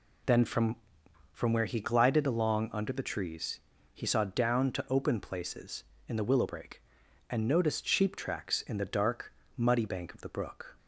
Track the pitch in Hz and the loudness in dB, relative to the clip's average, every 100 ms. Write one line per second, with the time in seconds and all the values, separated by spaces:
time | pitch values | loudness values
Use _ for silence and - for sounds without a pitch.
0 | _ _ - 120 117 - 113 - - - | _ _ 2 4 4 2 0 -2 -12 -20
1 | - - - - 117 113 110 117 107 117 | -20 -20 -20 -2 0 2 0 -2 2 4
2 | 127 147 143 117 110 110 110 107 107 - | 6 4 0 0 2 2 0 -2 -4 -4
3 | - - 90 82 - - _ _ _ - | -4 -4 -4 -6 -10 -12 _ _ _ -8
4 | 113 117 104 107 117 123 135 - - 135 | 0 0 0 0 2 2 0 -2 0 0
5 | 139 117 - 92 87 - - - - - | 2 -2 -2 -6 -6 -10 -12 -14 -16 -20
6 | - 110 104 135 95 82 - - _ _ | -6 -4 2 2 2 -4 -12 -20 _ _
7 | _ _ _ 117 110 165 160 - - - | _ _ _ -2 2 2 2 -2 -2 2
8 | 98 - - 82 - - - 104 98 104 | 2 0 -6 -6 -4 -6 -2 -4 -2 0
9 | 107 120 - - - - 120 123 107 92 | 0 -2 -12 -18 -16 -2 2 2 0 -4
10 | 85 - - - 78 - - - | -6 -10 -8 -6 -6 -10 -18 -18